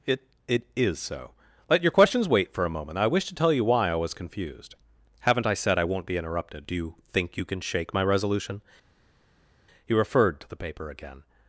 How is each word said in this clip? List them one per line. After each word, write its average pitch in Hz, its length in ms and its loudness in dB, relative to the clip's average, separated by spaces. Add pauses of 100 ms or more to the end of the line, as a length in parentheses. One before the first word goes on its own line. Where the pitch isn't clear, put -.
"It 127 160 0 (240)
it 120 280 0
is 104 220 0
so. - 360 -12 (360)
Let 175 140 4
your 170 80 4
questions 202 360 6
wait 107 280 2
for 90 100 0
a 85 60 -2
moment. 80 260 -8
I 101 80 2
wish 139 200 0
to 180 100 -12
tell 165 180 2
you 127 100 0
why 110 280 2
I 82 40 0
was 82 200 -2
confused." 82 600 -10 (440)
"Haven't 120 260 2
I 107 80 2
said 95 240 2
I 87 60 2
won't 87 240 -4
be 90 100 -4
interrupted? 82 480 -6
Do - 80 -8
you 82 220 -6 (120)
think 90 300 -4
you 98 80 -4
can 92 160 -6
shake - 320 -6
my 95 100 0
resolution?" 101 600 0 (1200)
He 113 80 0
referred 107 460 2
to - 100 -20
the - 60 -12
paper 78 340 -10
again. 69 360 -16 (220)